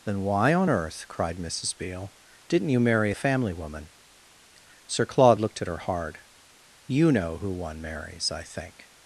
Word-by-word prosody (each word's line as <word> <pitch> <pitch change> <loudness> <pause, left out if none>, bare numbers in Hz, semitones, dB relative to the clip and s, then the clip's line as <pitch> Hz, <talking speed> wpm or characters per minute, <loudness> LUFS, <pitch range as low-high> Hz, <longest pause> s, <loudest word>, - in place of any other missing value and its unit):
"Then 100 -2 -3
why 100 +9 +3
on 180 0 +3
earth," 85 - -1
cried 85 +1 -4
Missus 85 -2 -3
Beale, 95 +2 -10 0.3
"didn't 170 -2 +1
you 125 -2 +3
marry 110 -3 +3
a 100 +5 -5
family 130 -8 +1
woman?" 80 -2 -12 1.0
Sir - - 0
Claude 120 -5 +7
looked 110 -1 -3
at - - -4
her 85 -2 -6
hard. 85 -4 -6 0.7
"YOU 155 +5 +4
know 85 - 0
who 95 +1 -5
one 80 -3 -9
marries, 80 -1 -4
I - - -8
think. - - -14
100 Hz, 170 wpm, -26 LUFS, 85-120 Hz, 1.0 s, Claude